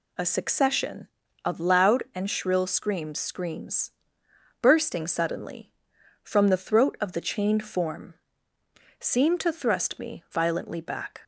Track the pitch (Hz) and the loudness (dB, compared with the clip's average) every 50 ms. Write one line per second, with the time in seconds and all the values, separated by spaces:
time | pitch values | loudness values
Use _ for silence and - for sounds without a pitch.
0 | _ _ _ - 180 - - 196 180 - - - 269 269 269 - - - - - | _ _ _ -4 -4 0 -2 -2 0 0 2 2 2 2 2 -2 -4 -6 -8 -12
1 | - _ _ _ _ _ _ _ - 175 165 151 160 180 185 180 185 202 233 262 | -16 _ _ _ _ _ _ _ -6 -6 -4 -2 0 2 4 6 6 4 4 2
2 | - _ _ 185 190 202 - - - 185 185 185 185 180 - - - 208 202 175 | -2 _ _ -6 -6 -4 -4 -4 -2 0 0 0 0 0 -2 -2 -2 -2 -4 -4
3 | 156 156 147 - - - - - 180 170 160 165 180 185 - - - - _ _ | -6 -6 -6 -6 -6 -6 -4 -4 -4 -4 -4 -6 -6 -4 -4 -4 -4 -4 _ _
4 | _ _ _ _ _ _ _ _ _ _ _ _ - 247 311 311 311 - - 160 | _ _ _ _ _ _ _ _ _ _ _ _ 6 6 6 6 4 0 -2 -2
5 | 160 160 - - 165 160 - 95 104 - - - - _ _ _ _ _ _ _ | -2 -2 -2 0 0 -2 -2 -6 -8 -10 -12 -14 -16 _ _ _ _ _ _ _
6 | _ _ _ _ _ - - 208 202 202 190 180 - - 214 220 262 285 - _ | _ _ _ _ _ 0 2 4 6 6 4 2 0 2 4 4 4 4 0 _
7 | 208 185 - 170 - - - - 202 208 214 214 214 - - 190 175 156 156 - | -8 -6 -4 -6 -6 -4 -4 -2 0 2 0 0 -2 -4 -4 -2 -2 -2 -4 -8
8 | - - - _ _ _ _ _ _ _ _ _ _ _ _ _ _ _ _ _ | -12 -16 -18 _ _ _ _ _ _ _ _ _ _ _ _ _ _ _ _ _
9 | - - - 240 277 320 349 339 - 349 311 - - 240 190 - - - - - | -4 0 2 4 4 4 2 2 0 -2 -2 0 0 0 0 0 -2 -4 -4 -6
10 | - - - 175 _ _ - 165 165 170 165 170 - - 175 170 165 - - 127 | -10 -10 -10 -14 _ _ -2 0 0 0 0 -2 -4 -6 -8 -8 -6 -6 -8 -8
11 | - - _ - - | -8 -10 _ -18 -20